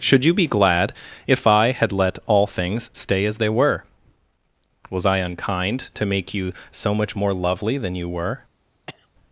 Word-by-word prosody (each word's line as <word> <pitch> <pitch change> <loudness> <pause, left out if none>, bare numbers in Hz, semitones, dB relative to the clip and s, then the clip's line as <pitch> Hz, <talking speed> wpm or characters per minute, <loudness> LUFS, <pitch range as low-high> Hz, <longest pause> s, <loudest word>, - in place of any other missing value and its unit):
Should 135 0 +5
you 165 - +6
be 175 -3 +3
glad 95 -8 +3 0.3
if - - +2
I 110 +3 +6
had 115 -5 0
let 95 -1 0
all 105 -2 +4
things 105 +7 -3
stay 100 +1 0
as 105 0 -1
they 110 -1 0
were? 130 +7 +2 1.1
Was 95 +1 -4
I 95 0 +4
unkind 90 +5 -3
to 105 - -2
make 95 -1 -2
you 95 -2 -4 0.2
so 105 0 0
much 105 -1 -2
more 100 -1 0
lovely 95 +7 -2
than 90 -8 -5
you 85 -1 -6
were?" 85 0 -5
100 Hz, 175 wpm, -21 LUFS, 90-110 Hz, 1.1 s, you